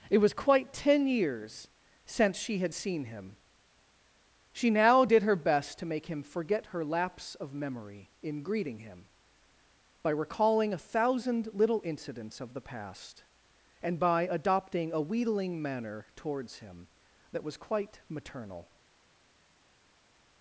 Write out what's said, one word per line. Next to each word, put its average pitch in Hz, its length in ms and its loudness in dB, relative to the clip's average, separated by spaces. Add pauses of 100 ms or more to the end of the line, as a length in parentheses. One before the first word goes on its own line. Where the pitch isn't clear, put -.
It 202 80 6
was 208 160 6
quite 269 400 4
ten 285 340 4
years 143 600 -2 (360)
since 202 320 2
she 208 220 -4
had 175 160 0
seen 165 320 -4
him. 104 300 -14 (1160)
She - 180 0
now 233 360 8
did 220 200 6
her 208 120 4
best 147 420 0
to 180 80 -10
make 156 200 -4
him 151 160 -6
forget 175 460 -4
her 170 160 -4
lapse 170 500 -4
of 139 200 -10
memory 113 580 -8 (100)
in 151 200 -6
greeting 160 360 -4
him, 95 320 -18 (920)
by 165 80 0
recalling 214 600 2
a 180 60 -4
thousand 233 760 0
little 214 320 2
incidents 120 560 -8
of 127 140 -10
the 131 80 -8
past, - 600 -12 (580)
and 165 180 -2
by 170 300 4
adopting 175 600 0
a 160 100 0
wheedling 196 580 -2
manner 117 460 -6 (100)
towards 139 440 -8
him 90 280 -18 (440)
that - 120 -6
was 151 120 -8
quite - 520 -4
maternal. 110 640 -12 (1700)